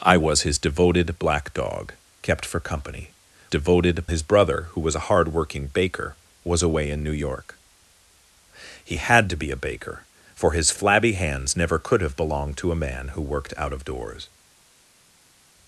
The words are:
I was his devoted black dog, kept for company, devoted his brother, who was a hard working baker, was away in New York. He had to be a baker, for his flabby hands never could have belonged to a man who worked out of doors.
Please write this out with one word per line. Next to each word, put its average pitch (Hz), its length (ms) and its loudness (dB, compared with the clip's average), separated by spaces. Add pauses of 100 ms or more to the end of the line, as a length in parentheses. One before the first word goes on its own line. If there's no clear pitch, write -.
I 92 140 6
was 78 240 2
his 73 160 -2
devoted 82 600 2
black 76 340 -2
dog, 50 400 -8 (300)
kept - 200 -2
for - 160 -6
company, 76 540 -10 (320)
devoted 85 600 4
his 82 160 -2
brother, 82 500 4
who 82 100 -6
was 78 120 0
a 76 160 -6
hard 82 240 4
working 76 320 -2
baker, 90 500 -2 (280)
was 87 180 2
away 78 300 2
in 76 100 -4
New 76 100 -2
York. 71 480 -6 (1200)
He 82 140 -6
had 110 320 4
to 82 60 -2
be 73 140 -4
a 67 60 -4
baker, - 500 -10 (300)
for 80 160 2
his 80 180 2
flabby 107 440 4
hands 71 420 -4
never 85 240 0
could 110 220 0
have 76 140 -4
belonged 73 420 -4
to 85 140 -2
a 82 40 -2
man 67 340 -6
who 80 120 -8
worked 69 360 -6
out 71 160 -6
of 65 100 -12
doors. 58 460 -10 (1400)